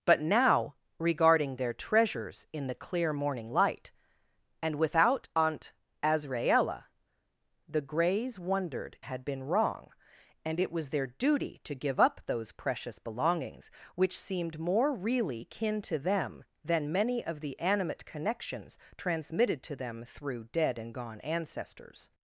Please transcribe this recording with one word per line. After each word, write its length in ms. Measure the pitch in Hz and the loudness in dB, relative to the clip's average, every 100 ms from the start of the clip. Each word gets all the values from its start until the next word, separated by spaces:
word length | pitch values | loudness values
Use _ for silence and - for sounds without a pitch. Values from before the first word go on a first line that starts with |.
But 140 | - 147 | 6 4
now, 560 | 156 214 262 139 113 - _ _ | 6 4 6 4 2 -10 _ _
regarding 580 | 170 156 160 160 143 127 | 0 6 6 6 2 -2
their 160 | 123 | -2
treasures 760 | 117 - 220 226 127 117 - - | -2 2 4 4 -2 -6 -8 -8
in 160 | 151 135 | -6 -6
the 80 | |
clear 380 | 127 - 175 165 | -6 -4 0 0
morning 380 | 147 143 127 113 | 0 -2 -4 -2
light, 400 | 143 196 - - _ _ _ _ _ _ _ | 2 2 0 -14 _ _ _ _ _ _ _
and 140 | 160 | -4
without 520 | 147 151 165 202 269 - | 0 2 6 4 4 0
Aunt 380 | 160 160 156 - _ _ _ | 2 2 0 -10 _ _ _
Azraella, 800 | 156 156 147 123 139 240 135 73 - _ _ _ _ _ _ _ - | 2 2 0 0 4 4 4 -2 -12 _ _ _ _ _ _ _ -4
the 140 | 151 | -4
Greys 580 | 139 156 170 196 254 190 | 0 2 2 2 -2 -4
wondered 580 | 175 190 180 127 73 - | -2 -2 -2 -4 -6 -10
had 240 | 120 131 | -8 -6
been 200 | 131 131 | -4 -4
wrong, 480 | 131 185 208 50 - - _ - _ _ | 0 2 2 -2 -12 -20 _ -20 _ _
and 160 | 156 160 | -4 -2
it 120 | 185 | 0
was 180 | 165 143 | -2 -2
their 160 | 143 135 | -2 -2
duty 540 | _ 269 285 127 - | _ 2 2 -2 -8
to 100 | - | -10
give 260 | 135 143 135 | -4 -2 4
up 260 | 262 - - | 2 2 -4
those 260 | 120 113 | -4 -4
precious 460 | - 143 123 120 - | -4 -4 -2 -6 -8
belongings 720 | 120 110 151 175 120 67 - - - - | -8 0 0 0 -4 -8 -14 -14 -14 0
which 220 | 185 - | 0 2
seemed 420 | - 185 170 151 | 0 -2 -2 -2
more 340 | 165 196 285 | 0 2 2
really 520 | 233 202 254 185 117 - | 0 0 0 0 -2 -8
kin 360 | - 214 214 | -4 -2 -2
to 160 | - 151 | -2 -2
them 460 | 151 202 120 71 - _ | 0 0 -2 -8 -20 _
than 280 | 151 165 147 | -2 0 2
many 320 | 175 233 247 | 0 0 0
of 160 | - 151 | -4 -6
the 180 | 147 - | -6 -2
animate 440 | 175 202 175 - - | 0 2 0 -4 -8
connections 720 | 151 170 240 - 117 92 - - - | -4 -4 -4 -8 -10 -10 -14 -14 -6
transmitted 640 | 180 160 151 170 226 151 | -2 -2 -2 0 2 0
to 140 | - 135 | -4 -6
them 280 | 123 113 | -6 -6
through 400 | 117 - 143 120 113 | -12 -8 -6 -6 -4
dead 320 | 165 151 117 | 0 0 0
and 160 | 113 | -6
gone 260 | 123 120 110 | -8 -8 -8
ancestors. 880 | 143 165 160 - - - - - - _ _ | -4 -4 -2 -6 -8 -10 -14 -14 -16 _ _